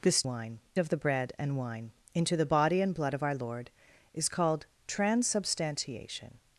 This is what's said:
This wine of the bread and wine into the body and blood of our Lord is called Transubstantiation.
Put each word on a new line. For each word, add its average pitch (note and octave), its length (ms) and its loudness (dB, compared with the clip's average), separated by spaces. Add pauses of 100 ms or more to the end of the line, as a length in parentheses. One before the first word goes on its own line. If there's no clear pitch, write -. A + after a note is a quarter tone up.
This - 240 2
wine A2+ 340 -6 (200)
of E3 120 -2
the E3 60 2
bread C3+ 420 0
and C#3 180 -2
wine A2+ 340 -6 (240)
into E3+ 220 2
the D#3 100 4
body D#3+ 340 4
and F#3+ 140 2
blood C#3+ 200 0
of C#3 80 -2
our C#3+ 120 0
Lord A#2+ 360 -6 (420)
is D#3 160 -2
called D#3+ 380 0 (200)
Transubstantiation. F3+ 1500 -2 (200)